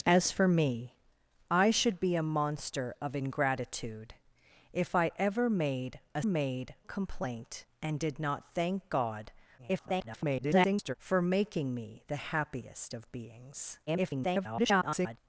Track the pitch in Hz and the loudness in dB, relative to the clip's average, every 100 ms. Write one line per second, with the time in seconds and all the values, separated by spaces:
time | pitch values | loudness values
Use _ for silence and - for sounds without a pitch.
0 | - 180 - - 190 170 147 117 123 _ | 6 6 4 2 4 6 4 0 -8 _
1 | _ _ _ _ _ 175 208 220 240 180 | _ _ _ _ _ 4 4 4 2 2
2 | 185 170 156 151 147 147 - 143 123 - | 0 2 2 0 0 -2 -6 -4 -6 -6
3 | 143 139 135 131 135 131 120 - 117 110 | -6 -4 -4 0 0 0 -4 -6 -8 -10
4 | 113 - _ _ _ - _ - 175 185 | -16 -20 _ _ _ -20 _ -2 0 2
5 | 165 - 202 202 240 202 147 131 127 - | 0 0 0 2 2 2 0 -2 -6 -10
6 | _ - 220 165 139 127 127 - - - | _ -2 0 2 0 -2 -8 -14 -8 -6
7 | 190 - 131 117 120 - - _ 156 151 | -4 -2 -4 -6 -10 -16 -16 _ -4 -2
8 | 160 139 151 143 - - 170 190 _ 143 | -2 -2 -2 -4 -4 -2 0 -2 _ 0
9 | 117 107 110 - - - 123 - - 185 | 0 -4 -12 -18 -20 -20 -4 -4 0 -4
10 | - - 156 135 135 180 185 202 - 123 | -4 -4 0 0 4 6 6 2 -2 -8
11 | - 185 175 190 208 175 135 123 107 107 | 0 2 4 2 0 -2 -2 -4 -6 -14
12 | - 143 - 160 147 127 113 - - 120 | -8 -6 -2 -2 -2 -6 -10 -14 -12 -12
13 | 113 123 117 113 127 - - - - 170 | -10 -12 -12 -16 -18 -14 -14 -10 -4 -2
14 | 185 139 151 185 185 - 233 196 185 151 | 0 0 0 -2 -2 0 4 4 2 -2
15 | 185 226 | -2 -4